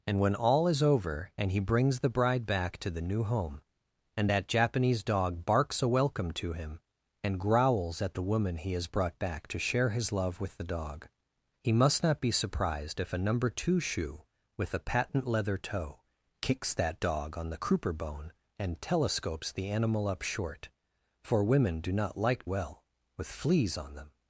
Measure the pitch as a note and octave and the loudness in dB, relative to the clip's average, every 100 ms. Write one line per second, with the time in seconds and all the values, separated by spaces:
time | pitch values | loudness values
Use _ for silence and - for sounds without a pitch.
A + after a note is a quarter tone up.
0 | - G2+ G2 G#2 A#2 C#3 F3 C#3+ D3 C#3 | 0 2 4 4 4 4 4 4 4 4
1 | E2+ D2+ - - G2 G2 G2 A#2 C3+ B2+ | 2 -6 -8 -2 0 0 2 4 4 2
2 | C3+ B2 B2 B2+ A2 G2 F2+ - G2 E2 | 0 2 2 2 0 0 0 -4 -6 -4
3 | E2+ G#2+ G#2+ A#2+ E2 C#2+ _ _ _ _ | -2 -2 0 0 -2 -8 _ _ _ _
4 | _ - G#2 G2+ - A2+ A2+ C3 B2+ A#2 | _ -2 2 2 2 2 2 2 2 2
5 | - G2+ F#2 F2 F2 A2+ C#3+ - B2+ B2+ | 0 2 0 -2 2 2 2 0 2 2
6 | C#3+ - F2+ - F2 E2 D#2 D#2+ _ _ | 2 0 -4 -4 -6 -6 -8 -12 _ _
7 | _ _ G2+ F#2 G2+ A#2 C3 A2+ E2+ E2 | _ _ -4 -2 4 4 6 2 -2 -4
8 | F#2+ - F#2 A2 G2 E2+ F#2 F2+ F2 G2+ | -4 -2 0 0 0 -2 -4 -4 -2 0
9 | F2+ - F#2+ F2+ - - - B2 B2+ G#2+ | -2 -2 -6 -6 -8 -6 -2 0 0 0
10 | G#2+ G2+ F#2 F2 F#2+ - F2 E2+ D2+ D2+ | -2 0 -2 -2 -8 -6 -6 -4 -6 -10
11 | - _ _ _ _ _ - A2+ C#3 - | -16 _ _ _ _ _ 2 4 6 4
12 | E3 D3 A#2+ - G2+ - F2+ D2+ D2+ - | 2 2 0 0 -2 0 -2 -2 -6 -6
13 | F#2 F2+ G2 A#2 A#2+ - - F3+ - - | -4 0 0 2 0 -2 0 0 0 -4
14 | D2+ C#2 _ _ _ - G2 F#2 - B2 | -4 -8 _ _ _ -6 -4 -4 -2 -2
15 | B2+ C3+ B2+ A2 G#2 F#2+ - F#2+ D#2 - | 0 -2 0 -2 0 -4 -4 -6 -6 -12
16 | _ _ _ _ - C4 - - E2+ - | _ _ _ _ -2 -2 -2 -2 -2 0
17 | F2 D#2 D2+ D#2+ E2 D#2+ - F#3 G2 D#2+ | -2 -2 -4 -6 -6 -6 0 0 0 -4
18 | D#2 D2+ D#2+ _ _ - F#2+ E2 - F3 | -6 -8 -12 _ _ -6 -6 -4 -2 0
19 | C3+ - F#2 D#2+ - - F#2+ G#2+ A2 A2 | 0 -2 -4 -6 -8 -6 -4 0 0 0
20 | G2+ F#2+ - - E2+ - - _ _ _ | -2 -4 -6 -4 -6 -8 -18 _ _ _
21 | _ _ - A2 G2+ C#3 A2 D#2+ F2 G2 | _ _ 0 2 4 4 4 0 -2 0
22 | G2+ F#2+ A2+ B2+ - F#2+ F2 F2 _ _ | -2 0 0 0 -2 -4 -4 -10 _ _
23 | _ - - - C#3+ F3+ G2+ - C#2+ C#2+ | _ -10 -10 -4 2 2 2 -2 -8 -14
24 | D2 _ | -16 _